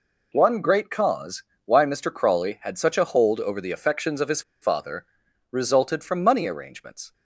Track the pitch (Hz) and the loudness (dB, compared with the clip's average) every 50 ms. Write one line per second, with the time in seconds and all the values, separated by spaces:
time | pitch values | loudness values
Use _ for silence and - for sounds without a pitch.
0 | _ _ _ _ _ _ - 135 170 214 240 214 - 151 196 208 - _ - - | _ _ _ _ _ _ 2 4 4 4 4 0 0 2 0 0 0 _ -4 -2
1 | 208 160 90 69 71 85 95 - _ _ _ _ _ - 113 139 151 143 143 139 | -2 -2 -2 -4 -8 -12 -14 -14 _ _ _ _ _ 4 4 4 4 4 -2 -4
2 | - 165 - - - 110 92 87 90 101 104 _ - 101 95 - - - - 202 | -6 -6 -4 2 2 4 4 4 0 -2 -6 _ -10 -10 -6 -2 -2 0 2 2
3 | 175 - - 139 117 107 110 113 - 101 101 101 90 92 82 - - 151 151 - | -2 2 4 4 4 4 2 0 -2 -4 -4 -4 -6 -6 -8 -2 -2 -2 -2 0
4 | - 165 151 135 143 131 156 - - _ _ _ - - 82 73 - 71 76 90 | -4 -4 -2 -2 -2 -4 -4 -6 -6 _ _ _ -2 -2 -2 -2 -4 -10 -12 -12
5 | _ _ _ _ _ _ _ _ _ _ - 127 123 113 135 131 131 - - - | _ _ _ _ _ _ _ _ _ _ -4 -4 0 4 4 2 4 2 -4 -8
6 | - - 185 175 175 220 269 240 160 98 82 73 67 67 64 - - 60 - - | -4 -6 -4 0 2 2 2 2 -2 -4 -6 -8 -12 -16 -18 -18 -20 -18 -18 -18
7 | - - _ _ _ | -20 -20 _ _ _